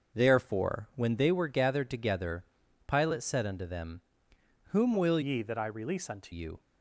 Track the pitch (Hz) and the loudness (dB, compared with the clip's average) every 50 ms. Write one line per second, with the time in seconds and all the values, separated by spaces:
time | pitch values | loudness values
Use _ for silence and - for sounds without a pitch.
0 | _ _ _ 110 123 131 131 127 - - 107 95 92 92 - - 104 _ _ 127 | _ _ _ 4 6 6 6 6 4 0 -2 0 0 0 -2 -4 -8 _ _ -2
1 | 120 117 117 107 135 160 185 180 175 147 127 135 127 131 131 143 139 123 135 120 | 0 0 2 2 2 2 2 2 -2 -2 0 2 2 2 2 0 -4 -4 -6 -2
2 | 113 110 98 90 92 85 85 87 - _ _ _ _ _ _ _ _ - 139 143 | 0 0 0 0 0 -2 -4 -4 -8 _ _ _ _ _ _ _ _ 0 0 2
3 | 156 160 160 123 - - - 131 107 104 95 90 92 85 90 85 82 82 82 87 | 2 2 -2 -4 -4 -2 -2 -2 -2 -2 -4 -6 -6 -6 -6 -6 -6 -8 -10 -14
4 | _ _ _ _ _ _ - _ _ _ _ _ _ - - 202 240 247 226 196 | _ _ _ _ _ _ -20 _ _ _ _ _ _ -2 0 2 2 2 2 2
5 | 180 170 165 160 139 139 139 120 107 110 113 110 110 110 104 110 110 135 190 175 | 2 2 2 2 0 0 -2 -2 -2 -2 -4 -4 -4 -4 -6 -6 -6 -4 -4 -6
6 | - - 110 101 - - 85 85 82 80 85 - _ _ _ _ | -6 -8 -12 -12 -12 -12 -10 -8 -8 -8 -10 -12 _ _ _ _